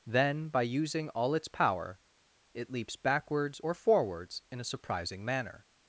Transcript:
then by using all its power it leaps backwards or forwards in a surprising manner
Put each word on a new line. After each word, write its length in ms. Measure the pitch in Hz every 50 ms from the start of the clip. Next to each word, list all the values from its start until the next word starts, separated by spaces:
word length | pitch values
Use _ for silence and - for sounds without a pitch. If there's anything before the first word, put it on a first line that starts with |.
| _
then 440 | 113 110 123 139 143 143 151 156 156
by 140 | 147 127 120
using 460 | 120 123 139 160 147 - 160 156 147
all 260 | - 113 120 131 151
its 120 | 160 -
power 520 | - - - 170 117 95 87 82 87 95 - _ _ _ _ _ _ _ _ _ _ _
it 160 | 117 120 -
leaps 260 | 131 123 113 - -
backwards 640 | - - 131 139 147 - - 147 147 143 143 143 -
or 120 | - 160 175
forwards 680 | - - 226 226 185 131 101 87 85 90 - - - _ _
in 80 | 131 123
a 60 | 120
surprising 580 | - - - - - 101 90 87 - 95 95 104
manner 420 | 120 131 131 120 - - - - _ _ _ _